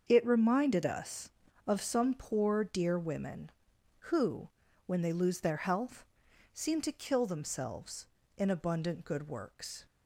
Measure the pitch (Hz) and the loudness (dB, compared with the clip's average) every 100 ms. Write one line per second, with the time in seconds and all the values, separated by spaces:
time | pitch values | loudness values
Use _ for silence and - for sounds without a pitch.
0 | - 233 233 240 226 254 285 190 151 76 | 8 6 8 4 6 4 4 2 0 -4
1 | - - - _ - _ - 196 - 233 | -8 -12 -14 _ -20 _ -2 -2 0 0
2 | 254 254 - 214 208 208 202 185 170 175 | 0 -2 -2 0 2 2 0 0 0 0
3 | 160 139 135 - 156 _ _ _ _ _ | -2 -6 -8 -10 -14 _ _ _ _ _
4 | - 330 214 113 - _ _ _ - 180 | -2 2 2 0 -12 _ _ _ -4 -2
5 | 170 170 180 180 170 151 190 185 254 - | 0 2 2 2 -2 -2 0 -2 -2 -10
6 | - _ _ _ - - - 320 - - | -20 _ _ _ -20 -6 -2 -2 -2 -6
7 | - 262 233 160 - - 123 85 - - | 0 2 2 -4 -6 -6 -6 -8 -10 -14
8 | - _ _ - 196 175 170 165 165 165 | -16 _ _ -2 0 0 -2 -2 -2 -4
9 | - 147 151 123 95 - - - - _ | -6 -6 -4 -8 -10 -12 -14 -14 -16 _